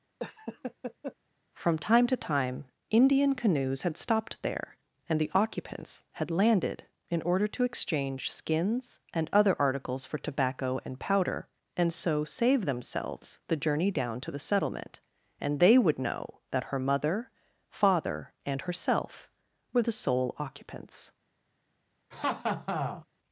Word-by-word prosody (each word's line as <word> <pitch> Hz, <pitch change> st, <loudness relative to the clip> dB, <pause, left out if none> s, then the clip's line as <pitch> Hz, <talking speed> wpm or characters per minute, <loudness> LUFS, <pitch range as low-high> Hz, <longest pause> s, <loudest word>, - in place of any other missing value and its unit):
From 165 Hz, -2 st, 0 dB
time 235 Hz, +9 st, +5 dB
to 255 Hz, -, +2 dB
time 135 Hz, -2 st, -1 dB, 0.2 s
Indian 275 Hz, +4 st, +6 dB
canoes 140 Hz, -, +1 dB
had 170 Hz, -3 st, -1 dB
stopped 220 Hz, -1 st, -1 dB
there, -, -, -4 dB, 0.3 s
and 155 Hz, -1 st, +1 dB
the 155 Hz, 0 st, 0 dB
occupants 215 Hz, +3 st, -2 dB
had -, -, -4 dB
landed 200 Hz, +3 st, +2 dB, 0.2 s
in 170 Hz, -2 st, -1 dB
order 185 Hz, +4 st, +2 dB
to 250 Hz, -, -3 dB
exchange 140 Hz, -, 0 dB
skins 210 Hz, +11 st, -2 dB
and 160 Hz, -2 st, -1 dB
other 205 Hz, -2 st, +6 dB
articles 135 Hz, -2 st, 0 dB
for 150 Hz, -, -5 dB
tobacco 130 Hz, -2 st, -1 dB
and 130 Hz, -, -8 dB
powder, 195 Hz, -2 st, 0 dB, 0.3 s
and 170 Hz, -1 st, +3 dB
so 155 Hz, -3 st, +1 dB
save 240 Hz, -, +3 dB
themselves 125 Hz, -5 st, -4 dB
the 165 Hz, -, +2 dB
journey 155 Hz, +6 st, +1 dB
down 125 Hz, -, -2 dB
to -, -, -6 dB
the 140 Hz, -, -6 dB
settlement, 200 Hz, +7 st, -2 dB, 0.4 s
and 145 Hz, 0 st, -2 dB
they 220 Hz, +8 st, +9 dB
would 155 Hz, -, +4 dB
know 130 Hz, -, -5 dB
that 130 Hz, 0 st, -1 dB
her 135 Hz, -, -3 dB
mother, 150 Hz, -, 0 dB, 0.4 s
father, 195 Hz, -5 st, +1 dB
and 135 Hz, -1 st, -3 dB
herself 180 Hz, -1 st, -2 dB, 0.4 s
were 245 Hz, -2 st, +4 dB
the 230 Hz, -, 0 dB
sole 130 Hz, -7 st, +1 dB
occupants. 140 Hz, -1 st, -9 dB
165 Hz, 130 wpm, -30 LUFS, 140-210 Hz, 0.4 s, they